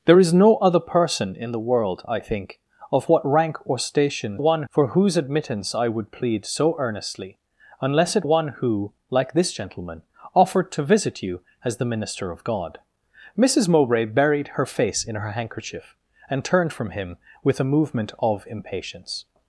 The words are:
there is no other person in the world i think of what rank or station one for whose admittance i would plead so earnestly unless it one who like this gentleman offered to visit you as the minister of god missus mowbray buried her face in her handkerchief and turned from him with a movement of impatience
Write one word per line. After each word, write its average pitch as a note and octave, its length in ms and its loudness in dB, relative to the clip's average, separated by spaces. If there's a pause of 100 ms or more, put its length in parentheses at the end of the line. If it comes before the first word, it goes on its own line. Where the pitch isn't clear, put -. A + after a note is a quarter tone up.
there F3 140 10
is E3+ 140 6
no G3+ 240 8
other F3+ 220 2
person D#3+ 560 -2
in A#2 160 -8
the A#2 80 -4
world A2+ 480 0
i A2+ 120 -4
think G2 400 -8 (320)
of C3+ 160 0
what D#3+ 200 2
rank D#3 400 2
or C3 120 -2
station B2+ 640 -2
one D#3 340 0
for C#3+ 180 2
whose F3+ 300 2
admittance C3+ 560 -4
i A#2+ 140 0
would A2 240 -4
plead A2+ 340 -4
so E3 320 0
earnestly G#2 600 -8 (440)
unless D3 340 0
it F#3+ 120 0
one D#3 280 0
who A2 420 -2 (180)
like B2+ 240 -2
this F3+ 200 0
gentleman F2+ 480 -12 (320)
offered F#3 400 2
to D3+ 100 -4
visit D#3 400 0
you F2+ 180 -6 (220)
as A#2+ 140 -4
the A#2+ 140 -2
minister G#2+ 400 -6
of E2+ 120 -14
god F#2 360 -6 (580)
missus A#3+ 300 4
mowbray B2 380 4
buried C#3+ 440 0
her - 160 -2
face - 400 -2
in A2+ 100 -8
her G#2+ 160 -6
handkerchief A2+ 640 -10 (360)
and C3+ 140 -2
turned F3 280 2
from G#2+ 200 -8
him F#2 260 -10 (260)
with C3+ 160 2
a C3+ 100 0
movement C#3+ 500 0
of G#2+ 280 -2
impatience - 760 -12 (240)